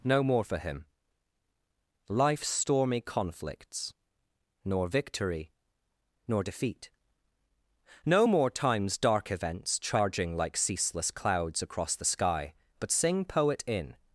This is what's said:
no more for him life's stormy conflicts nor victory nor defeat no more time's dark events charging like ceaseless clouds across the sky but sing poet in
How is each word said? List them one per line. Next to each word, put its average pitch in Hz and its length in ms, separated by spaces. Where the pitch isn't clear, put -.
no 135 200
more 127 200
for 92 160
him 73 280
life's 143 400
stormy 131 540
conflicts - 920
nor 95 240
victory 90 640
nor 107 160
defeat - 480
no 196 220
more 165 240
time's 107 480
dark 110 340
events 87 480
charging 98 560
like 82 220
ceaseless - 540
clouds 87 500
across - 340
the - 80
sky 78 500
but - 140
sing 180 320
poet 147 420
in 87 300